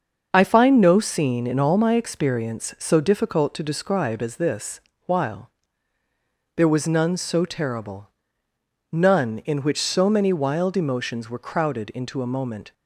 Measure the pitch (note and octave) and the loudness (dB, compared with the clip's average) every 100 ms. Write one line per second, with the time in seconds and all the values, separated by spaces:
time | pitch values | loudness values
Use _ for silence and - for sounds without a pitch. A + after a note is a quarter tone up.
0 | _ _ _ F#3 G3 A3+ B3+ C4+ F3+ F#3+ | _ _ _ 2 6 6 6 8 6 6
1 | - - C#3 A#2+ B2 B2+ C#3+ F#3+ A3+ A#3 | 2 -2 -2 0 -2 0 2 2 2 0
2 | A3+ - C#3+ B2 A2+ A2 - - - E3 | -2 -4 -2 -2 -4 -8 -10 -12 0 2
3 | D3+ G3+ - - D3 - D3+ D3 - G3 | 2 0 0 0 -2 -4 -8 -8 -4 -2
4 | C3+ A2 A#2 - E3 G#2 - - _ _ | -2 -4 -6 -2 -4 -2 -10 -14 _ _
5 | - F3+ B2+ G#2 A#2 _ _ _ _ _ | -4 -2 -2 -8 -18 _ _ _ _ _
6 | _ _ _ _ _ - E3 D#3 D#3+ D#3+ | _ _ _ _ _ 0 2 2 0 0
7 | E3 F3+ - E3+ F3 - C#3+ A#2 G2+ G2 | 0 -2 -2 -2 -2 -4 -6 -6 -10 -14
8 | G#2 _ _ _ _ _ _ _ _ D#3+ | -18 _ _ _ _ _ _ _ _ 2
9 | F#3 F#3+ A#2+ A2 - D3 C#3+ C#3 - - | 4 4 0 -6 -4 -2 -2 -2 -2 0
10 | F#3+ G#3+ G3 F3 C#3 D#3 F#3 F#3+ D3 B2+ | 2 2 0 0 -2 -2 -2 -2 -2 -4
11 | - A#2 A2+ A#2+ - F3 D#3 A#2 G#2 C3 | -4 -8 -8 -12 -6 -4 -2 -4 -8 -8
12 | B2 C3+ B2 C3 C3 G#2+ G2 _ | -8 -6 -4 -4 -6 -8 -14 _